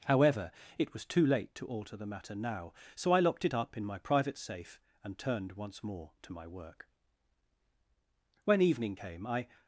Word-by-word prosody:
However, 140 +2 +5 0.3
it - - 0
was - - -9
too 170 -2 +5
late 135 -7 +2
to - - -9
alter 110 -3 -8
the 105 0 -10
matter 105 0 -9
now, 105 -6 -5 0.2
so 180 - +1
I 180 - +8
locked 175 0 +3
it 175 - +2
up 115 -1 -2
in 105 - -4
my 100 -1 -6
private 140 +2 +2
safe 85 -1 -10 0.2
and 100 -2 -10
turned 105 -8 -3
once 100 0 -10
more 90 -7 -8
to - - -12
my 85 -2 -12
work. 85 -1 -15 1.6
"When 205 -3 +7
evening 120 - +3
came 95 0 -10
I 120 0 -2
105 Hz, 185 wpm, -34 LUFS, 95-140 Hz, 1.6 s, I